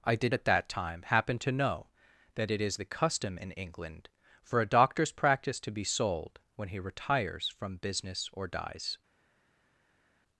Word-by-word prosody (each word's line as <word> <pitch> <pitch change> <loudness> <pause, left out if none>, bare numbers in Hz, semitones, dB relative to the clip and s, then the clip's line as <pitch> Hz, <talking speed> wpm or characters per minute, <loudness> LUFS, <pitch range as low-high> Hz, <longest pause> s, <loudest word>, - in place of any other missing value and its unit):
I 115 - +4
did 120 +2 +1
at - - 0
that - - +5
time 85 +1 -5
happen 115 +3 +3
to 135 - 0
know 135 +1 0 0.5
that 110 0 -1
it 105 -1 +1
is 100 -2 0
the - - -7
custom 150 - 0
in 90 +2 -10
England 85 -4 -11 0.3
for 120 - +2
a 105 - 0
doctor's 150 +7 +6
practice 135 -3 +2
to - - -7
be 105 -2 -6
sold - - -1 0.2
when 105 -3 -8
he 95 - -7
retires 95 0 -1
from 95 -2 -9
business 95 -1 -3
or 95 0 -6
dies. - - -5
105 Hz, 165 wpm, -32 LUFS, 95-125 Hz, 0.5 s, doctor's